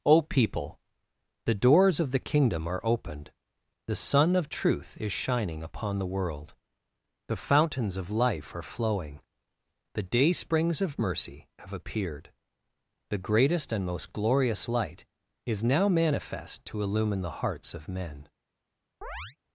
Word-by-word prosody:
"O 155 +2 +7
People! 130 -6 -1 0.7
The 115 - +3
doors 150 - +6
of 155 -6 0
the 135 -1 -1
Kingdom 115 - +2
are 90 +2 -4
opened; 115 -11 -3 0.5
the - - -2
Sun 150 +6 +5
of 180 -5 0
Truth - - -1
is 105 -1 -3
shining 105 -10 -1
upon 100 +5 -5
the 95 -1 -3
world; 85 -6 -5 0.7
the - - -2
Fountains 140 - +1
of 95 -1 -6
Life 110 - -1
are - - -6
flowing; 100 -11 -4 0.7
the - - -2
Day 120 - +3
springs 165 0 +2
of 175 -8 -2
Mercy 95 -6 -2
have - - -15
appeared; 85 -9 -6 0.8
the 105 - -2
Greatest 130 - +2
and 100 -4 -1
Most 90 -1 -4
Glorious 115 +1 +1
Light 120 -9 -3 0.4
Is 110 -2 -2
now 145 +12 +4
manifest 165 -6 -1
to 105 - -5
illumine 105 -1 0
the 85 -3 -7
hearts - - -4
of 80 -2 -12
men! 85 -6 -8
110 Hz, 140 wpm, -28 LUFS, 95-140 Hz, 0.8 s, O